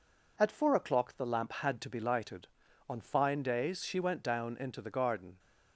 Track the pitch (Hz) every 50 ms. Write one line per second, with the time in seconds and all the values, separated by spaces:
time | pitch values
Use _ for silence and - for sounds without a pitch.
0 | _ _ _ _ _ _ _ - 214 208 - - 302 302 277 190 - - 143 123
1 | 120 - - - 131 120 117 113 117 - - - - 143 127 113 - 110 123 117
2 | 107 120 123 120 107 - 110 90 - _ _ _ _ _ _ _ _ - 127 113
3 | - - - 139 143 139 143 147 135 131 120 120 127 160 190 - - - - 185
4 | 180 180 180 - - 127 117 117 117 117 120 - 135 135 - - 98 107 - 135
5 | 127 123 113 95 92 90 92 - _ _ _ _ _ _ _